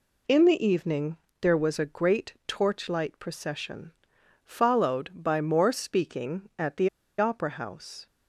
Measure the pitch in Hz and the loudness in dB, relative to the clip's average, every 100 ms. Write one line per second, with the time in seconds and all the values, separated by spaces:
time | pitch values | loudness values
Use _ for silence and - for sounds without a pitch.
0 | _ _ - 285 349 330 220 175 170 147 | _ _ 2 6 6 6 2 0 0 -2
1 | 151 165 _ _ 180 165 156 151 151 - | -4 -8 _ _ 2 4 2 -2 -6 0
2 | 175 214 - _ - - 202 202 - 170 | 2 2 -2 _ -14 -2 -2 -2 -6 -4
3 | 156 _ - - 156 147 - - 165 _ | -4 _ -12 -8 -8 -8 -10 -14 -16 _
4 | _ _ _ _ _ - 240 247 151 131 | _ _ _ _ _ 0 2 4 2 0
5 | 143 180 165 156 151 160 196 254 - 190 | -6 -6 -2 0 2 4 2 0 -2 -2
6 | 160 135 123 180 196 - 151 - 190 _ | -2 -6 -6 -8 -10 -6 -6 0 -2 _
7 | _ - 220 226 156 147 110 - - - | _ -2 -2 -2 -6 -6 -12 -12 -18 -20
8 | - _ | -20 _